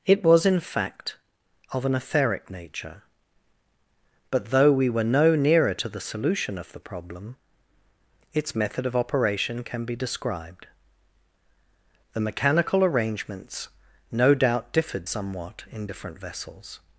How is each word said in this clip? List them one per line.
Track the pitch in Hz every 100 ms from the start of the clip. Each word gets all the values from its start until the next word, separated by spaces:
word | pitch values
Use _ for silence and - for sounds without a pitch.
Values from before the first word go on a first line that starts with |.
It | - 196
was | 165 165
in | 190 180
fact | - - 95 - - - _ _ _ _ _
of | 131
an | 131
etheric | 131 - 156 131 101 -
nature, | 92 85 - 80 80 _ _ _ _ _ _ _ _ _ _ _ _ _
but | 127 104
though | 131 147
we | 135 131
were | 113
no | 113 131 160
nearer | 156 143 165 123
to | 90 110
the | 107
solution | - 110 139 196 - 95
of | 85
the | -
problem, | - 92 87 87 107 127 _ _ _ _ _ _ _ _ _
its | 156 147
method | 113 107 -
of | 131
operation | 123 120 139 110 101 - 120
can | 120 117
be | 117
described. | 120 131 - 120 87 82 90 - _ _ _ _ _ _ _ _ _ _ _ _ _ _
The | 113
mechanical | 107 - 143 160 165 196
arrangements | 185 135 110 107 - 98 - - - _ _ _ _
no | 117 127
doubt | 139 127 120 -
differed | 160 156 101 87
somewhat | 110 98 95 87 - -
in | 110
different | 104 - 92 -
vessels. | 95 - - 85 - - _